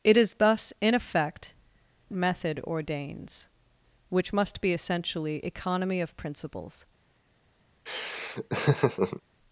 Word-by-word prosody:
It 215 +1 +9
is 230 -5 +7
thus, 215 +1 +5
in 220 +3 +6
effect, 245 - -1 0.6
method 180 -5 0
ordains, 155 -3 -5 0.6
which 185 +3 +1
must 205 -1 +1
be 190 -3 +3
essentially 170 -3 -1
economy 185 +3 -2
of 165 - -5
principles. 150 -3 -8
180 Hz, 90 wpm, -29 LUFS, 160-205 Hz, 0.6 s, It